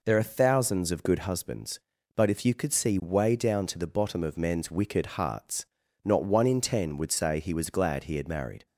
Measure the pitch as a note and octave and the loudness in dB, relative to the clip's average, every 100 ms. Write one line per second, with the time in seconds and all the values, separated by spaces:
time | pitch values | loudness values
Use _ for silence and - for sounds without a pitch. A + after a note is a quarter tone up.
0 | - A2 A2 - B2+ C3 A#2+ F#2+ F2 E2+ | 4 2 2 4 4 4 2 0 0 -2
1 | - F2 G2 F2+ - A1+ A1 - _ _ | 2 2 2 -4 -6 -10 -10 -14 _ _
2 | _ - G#2 G2+ B2 A#2+ D3 - A#2+ G2 | _ 0 2 2 0 0 -2 0 0 0
3 | E2+ G2 G#2+ A#2 A#2 G#2 F#2 E2+ E2+ G#2 | 2 2 4 2 2 0 -2 -6 -4 -2
4 | G#2 F2 D#2+ E2 E2+ E2+ E2 E2 G2+ F#2 | -2 -2 -4 -2 0 0 -2 -4 -2 -2
5 | D#2 - D#2+ G#1+ _ - - _ _ _ | -4 -4 -4 -4 _ -10 -10 _ _ _
6 | G2 G2 G2 G#2+ B2+ B2+ - A#2 E2 D2 | 0 0 4 2 4 0 0 -2 -2 -4
7 | D#2+ - E2 D#2 F2+ D#2+ D#2+ F#2 F2+ C#2 | -4 -2 -2 -2 -2 -4 -2 0 0 -2
8 | - D2 C#2+ D#2 B1 G1+ _ | -4 -6 -4 -6 -6 -10 _